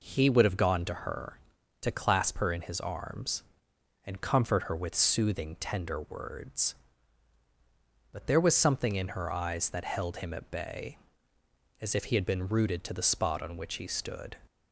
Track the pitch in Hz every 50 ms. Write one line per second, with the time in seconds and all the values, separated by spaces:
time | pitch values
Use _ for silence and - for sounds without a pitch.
0 | - - - 139 135 139 120 120 104 101 92 92 101 90 92 87 90 90 - -
1 | - - 50 - - - - - - _ _ _ _ _ _ _ - 117 - -
2 | - - 98 92 - - - - 107 90 85 87 - - 87 - - 90 87 85
3 | 87 - - 104 123 - - - - _ _ _ _ _ _ _ _ _ _ _
4 | _ - 98 92 - - - 131 117 - 107 95 - - 85 82 90 85 - -
5 | - - - - 107 107 101 - 78 78 82 - - - - 98 85 80 78 76
6 | 76 - - - - - - - - 131 - - - - - - _ _ _ _
7 | _ _ _ _ _ _ _ _ _ _ _ _ _ _ _ _ _ _ _ _
8 | _ _ - 104 - - 135 165 170 175 151 - - 151 135 - - 113 101 95
9 | 92 90 - 95 87 82 85 87 87 87 85 82 - - - 87 85 - - -
10 | 90 87 85 - - 85 85 85 - - - 85 82 80 80 - - 123 151 -
11 | _ _ _ _ _ _ _ _ _ _ _ _ _ _ _ _ 113 104 - 101
12 | - - 123 107 92 - 95 92 92 92 107 113 110 98 90 85 - - - 87
13 | - - - - 95 82 78 - 80 80 85 80 82 - - - 92 - - -
14 | - - - - - - - - - _ _ _ _ _